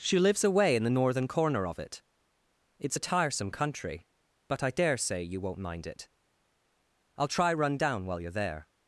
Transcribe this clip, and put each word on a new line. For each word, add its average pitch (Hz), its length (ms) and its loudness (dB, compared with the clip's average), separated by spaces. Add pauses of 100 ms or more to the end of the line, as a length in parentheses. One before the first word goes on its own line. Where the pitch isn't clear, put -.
"She - 140 2
lives 196 260 4
away 190 320 4
in 110 80 2
the 117 60 2
northern 127 380 2
corner 143 400 0
of 82 100 -6
it. - 240 -12 (800)
It's - 180 -4
a 143 60 -2
tiresome 143 500 0
country, 95 560 -4 (400)
but 135 160 -2
I 131 80 0
dare 160 260 2
say 90 280 -4
you 92 160 -6
won't 92 180 -4
mind 85 300 -6
it. - 200 -14 (1080)
I'll 143 100 -2
try 175 260 0
run 143 240 0
down 127 300 -2
while 90 140 -4
you're 85 100 -8
there." 87 380 -6 (200)